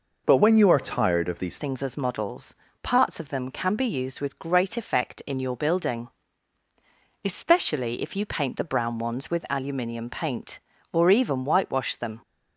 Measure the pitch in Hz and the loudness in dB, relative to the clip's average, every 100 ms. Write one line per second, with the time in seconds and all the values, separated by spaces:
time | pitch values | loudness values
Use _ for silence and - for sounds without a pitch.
0 | _ _ - 135 214 220 202 143 - - | _ _ 4 6 6 8 8 6 2 2
1 | 104 87 85 87 90 - 143 131 135 143 | 4 4 0 -2 -2 -2 -2 -4 -4 -2
2 | 127 - 104 127 - - _ _ - 247 | -4 -2 -6 -8 -14 -18 _ _ 0 2
3 | - - 147 139 127 - 185 214 262 139 | 2 0 -4 -4 -4 -4 -2 -2 -2 -2
4 | 131 - 143 _ 165 180 185 - - 131 | -4 -4 -6 _ 2 2 2 -4 -2 -2
5 | - - - 131 131 123 151 180 156 117 | -2 -10 -6 -4 -4 -2 0 0 0 -4
6 | 120 _ _ _ _ _ _ _ _ _ | -8 _ _ _ _ _ _ _ _ _
7 | _ _ 196 - - 349 - 135 120 120 | _ _ -4 -4 2 2 4 -2 -2 -4
8 | - 190 208 - 135 - - 127 117 117 | -4 -4 -6 -2 -2 -2 -2 0 0 -2
9 | 117 120 - 170 - 139 135 139 117 117 | -4 -4 -4 -6 -4 -4 -4 -4 -4 -6
10 | 117 - 160 120 - - _ _ _ 165 | -8 -6 -4 -4 -8 -16 _ _ _ 2
11 | 175 220 208 131 131 175 - 131 - - | 4 4 2 -2 2 0 2 -2 -2 -6
12 | 117 110 _ _ _ | -8 -8 _ _ _